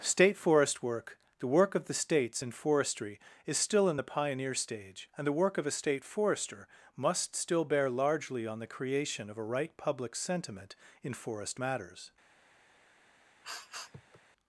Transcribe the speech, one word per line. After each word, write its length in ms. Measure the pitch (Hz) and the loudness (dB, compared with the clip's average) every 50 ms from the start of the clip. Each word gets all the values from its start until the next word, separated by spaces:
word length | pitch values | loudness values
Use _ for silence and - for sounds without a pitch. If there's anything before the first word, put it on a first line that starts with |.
| - | 0
STATE 320 | - - - 180 202 196 | 0 6 8 8 8 8
FOREST 460 | - - 175 156 147 143 - - - | 4 4 6 8 8 8 6 2 -2
WORK 380 | - 120 117 113 - - - _ _ _ _ _ | -2 -2 -2 -4 -6 -10 -18 _ _ _ _ _
The 60 | 139 | -2
work 280 | 123 135 170 196 196 - | 4 6 6 6 6 4
of 100 | 185 - | -4 -2
the 80 | - - | -2 -4
States 500 | - - - 170 151 123 113 - - | -4 0 2 2 2 2 2 -2 -6
in 120 | 135 120 - | -6 -6 -10
forestry 680 | - - 151 151 143 127 - - - 117 104 104 - - - - - _ | -4 0 2 2 4 2 0 -2 -6 -8 -8 -10 -14 -20 -20 -20 -14 _
is 120 | - 147 | -4 -2
still 320 | - - - 220 208 196 185 | -2 0 2 4 4 4 4
in 80 | 156 | 2
the 80 | 139 123 | 0 -4
pioneer 500 | - - 147 147 147 135 131 135 135 127 | -2 -2 -2 -2 0 -2 -2 -4 -4 -4
stage, 560 | - - - 117 107 98 95 95 - - _ _ | -4 -6 -6 -8 -10 -10 -16 -18 -18 -20 _ _
and 80 | - 143 | -4 -2
the 80 | 147 143 | 0 2
work 240 | 156 185 196 190 | 2 2 2 2
of 80 | 196 151 | 0 -2
a 60 | 147 | -2
State 320 | - - - 156 139 135 - | -4 -2 0 0 -2 -2 -4
Forester 640 | - - 208 208 202 156 - - - - 101 98 _ - - - - _ | -6 -2 0 2 2 2 0 -4 -8 -10 -14 -16 _ -20 -20 -20 -20 _
must 400 | - 127 156 180 - - - - | -2 0 0 0 0 -4 -4 -6
still 300 | - - - 170 165 160 | -8 -2 2 2 2 2
bear 240 | 135 147 143 139 135 | 4 2 2 4 2
largely 560 | 120 123 135 143 160 156 - - 131 120 113 | 2 2 2 2 2 0 -2 -4 -4 -4 -4
on 140 | 110 110 113 | -4 -6 -8
the 80 | 113 | -8
creation 600 | - - - 135 127 135 139 147 - - - 110 | -10 -8 -6 -2 0 0 0 0 -2 -6 -8 -8
of 120 | 104 107 113 | -8 -6 -6
a 100 | 110 107 | -4 -2
right 260 | 120 131 156 170 _ | -2 -2 -2 -4 _
public 400 | - - 156 139 127 123 113 - | -4 -2 -2 -2 -2 -6 -8 -6
sentiment 600 | - - - 180 175 175 - 107 95 95 95 - _ - - - _ | -8 -4 -2 -2 -4 -4 -8 -12 -14 -14 -16 -20 _ -20 -20 -20 _
in 140 | - - 113 | -10 -10 -8
forest 440 | - - 127 113 104 101 - - | -8 -8 -8 -6 -6 -6 -8 -6
matters. 540 | - 127 131 131 120 98 87 92 - - - _ _ _ _ _ _ _ _ _ _ _ _ _ _ _ _ _ _ _ _ _ _ _ _ _ _ _ - - - - - - - - - - - _ _ - - _ _ _ _ _ | -4 -2 -2 -2 -4 -6 -10 -14 -18 -18 -20 _ _ _ _ _ _ _ _ _ _ _ _ _ _ _ _ _ _ _ _ _ _ _ _ _ _ _ -12 -12 -12 -14 -14 -14 -14 -14 -14 -18 -20 _ _ -20 -20 _ _ _ _ _